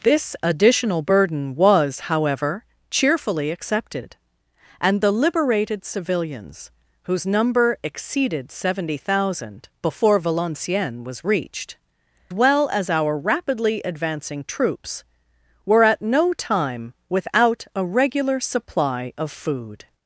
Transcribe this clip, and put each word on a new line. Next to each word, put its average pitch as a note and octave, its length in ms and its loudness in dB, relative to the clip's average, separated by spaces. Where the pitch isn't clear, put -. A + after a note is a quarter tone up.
This - 380 2
additional F3 640 2
burden D#3+ 500 2
was, D#3+ 480 4
however, D#3 640 -2
cheerfully G3 600 0
accepted, E3 640 -6
and G3 200 2
the G3+ 120 4
liberated A3+ 720 0
civilians, D#3+ 880 -6
whose F3+ 240 -4
number A#3 560 2
exceeded F3 680 -4
seventy F#3 460 -4
thousand F#3+ 720 -4
before G#3 340 4
Valenciennes E3 880 -2
was B2 180 -10
reached, - 540 -4
well C4+ 360 2
as F#3+ 200 -2
our D#3 300 2
rapidly A3 680 -2
advancing D3+ 600 -6
troops, - 580 -4
were A3 200 4
at A3 180 4
no D4 320 2
time B2+ 640 -4
without A3+ 680 0
a F#3+ 100 -2
regular C4+ 540 0
supply C3+ 760 -2
of D#3 160 -4
food." A#2 540 -6